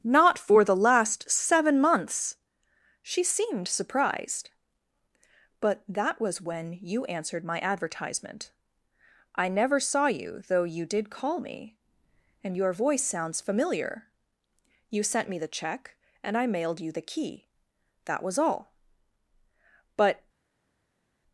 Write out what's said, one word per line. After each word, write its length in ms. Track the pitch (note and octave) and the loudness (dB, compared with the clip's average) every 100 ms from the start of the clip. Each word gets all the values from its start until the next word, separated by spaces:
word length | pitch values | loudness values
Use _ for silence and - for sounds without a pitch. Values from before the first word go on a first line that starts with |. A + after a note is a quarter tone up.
"Not 360 | A3+ C#4 E4 - | 4 6 6 4
for 240 | - G#3+ | 6 6
the 120 | G#3 | 8
last 540 | F#3+ A3 B3 A3 - - | 4 6 6 4 -2 -2
seven 500 | - - E4 D#4 C#4 | -2 4 4 6 4
months!" 580 | D4+ E4 A3+ - - - _ _ _ _ _ _ | 4 4 0 -6 -6 -8 _ _ _ _ _ _
She 200 | - - | -6 -2
seemed 440 | F4 - A4+ B3 F3+ | 0 0 -2 -4 -4
surprised. 840 | - F3+ C4 C4 - - - - _ _ _ _ _ _ _ _ _ _ _ | -4 -2 0 0 -2 -6 -10 -10 _ _ _ _ _ _ _ _ _ _ _
"But 240 | G#3+ F#3+ - | 0 0 -4
that 320 | F#3+ G#3 - | -2 -2 -2
was 220 | G#3+ E3+ | -4 -4
when 320 | E3+ E3 E3 | -6 -8 -10
you 320 | F3 F3 A3 | -12 -4 -4
answered 400 | C4+ E3+ E3 E3+ | -2 -6 -6 -8
my 140 | E3 E3 | -6 -4
advertisement. 920 | F#3 G3 E3 - D#3 - - G#3+ - _ _ _ _ _ _ _ _ | -2 -4 -6 -6 -8 -8 -10 -16 -18 _ _ _ _ _ _ _ _
I 120 | - F#3 | -4 0
never 320 | F#3+ B3+ C#4+ | 2 2 2
saw 280 | - C#4 C#4+ | 2 2 2
you 340 | D#3+ F2 F2 - | 0 -6 -12 0
though 160 | F3+ | 0
you 220 | F3 E3 E3 | 0 -4 -2
did 240 | G#3 G#3 | -2 -4
call 280 | - C4 E4 | -6 -4 -4
me, 380 | - - A3 _ _ _ _ _ _ _ | -6 -12 -16 _ _ _ _ _ _ _
and 140 | G3 F3+ | -6 -2
your 160 | F#3+ | -2
voice 300 | F3+ C4 C#4+ | 2 0 2
sounds 380 | - F3+ E3 D#3+ | -2 -2 -4 -4
familiar. 680 | - G3+ E4+ G3 - A3+ _ _ _ _ _ _ _ _ _ | -2 0 0 -2 -4 -8 _ _ _ _ _ _ _ _ _
You 140 | G#3 | -2
sent 260 | G#3 A#3 - | 0 -2 -4
me 80 | F3+ | -6
the 100 | D#3 | -6
check, 480 | - E3 A3+ - _ _ _ | -6 -6 -8 -12 _ _ _
and 120 | - | -4
I 120 | A3 B3+ | -2 0
mailed 340 | F#3 E3 E3 | -2 -2 -4
you 100 | D#3+ | -6
the 140 | D#3+ | -8
key. 420 | - - A3 - _ _ _ _ _ _ | -8 -6 -6 -8 _ _ _ _ _ _
That 200 | - D3+ | -6 -4
was 160 | F#3 F#3 | -2 0
all." 340 | G#3 - - _ _ _ _ _ _ _ _ _ _ _ _ - | 0 0 -8 _ _ _ _ _ _ _ _ _ _ _ _ 2
"But 260 | G3+ - _ _ _ _ _ _ _ _ _ _ _ | 2 2 _ _ _ _ _ _ _ _ _ _ _